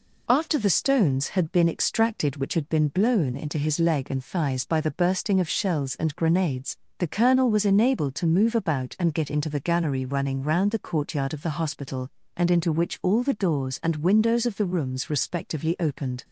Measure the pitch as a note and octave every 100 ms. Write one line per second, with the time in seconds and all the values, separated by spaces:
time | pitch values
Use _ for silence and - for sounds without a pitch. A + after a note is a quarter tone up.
0 | _ _ - C4+ D#4+ C#4+ G3 - - C4+
1 | D#3+ C3+ - F#3+ E3 F3 E3+ - - -
2 | A3+ - D3 C#3 C3+ E3 C#3+ D#3 D3+ F3+
3 | A3+ A#3+ C3+ B2 D3 D3 D3+ D3+ E3 D3+
4 | C3+ C3+ - F3+ D3 C3 - D#3 D3+ -
5 | F3 F#3+ - F#3+ F3 - G3 D#3+ C3+ -
6 | D#3+ - D#3+ F3+ F3 C3 - - - _
7 | E3+ - B3 C4 C4 G#3 G3+ G3 B3 B3+
8 | C#3+ - E3 E3+ A3+ A3+ F#3+ C#3 B2+ -
9 | E3+ D#3 D3 D3+ D3 D3 E3+ E3+ D#3+ C3+
10 | B2+ C#3 C#3 C3+ C#3 E3 G3+ A3 - D#3+
11 | C#3+ D3 C3+ D3 D#3+ D3 D#3 - C#3 C3
12 | B2+ - - - F3 F3 E3 D#3 E3+ -
13 | F3+ A3 B3 A#3 F3+ C#3+ C3 - E3 D#3
14 | D#3+ G#3+ A3+ A#3 A#3 G3+ F#3+ F3+ C3 C3
15 | - D3 - E3+ - D3 D#3 - D#3+ -
16 | C3 B2 -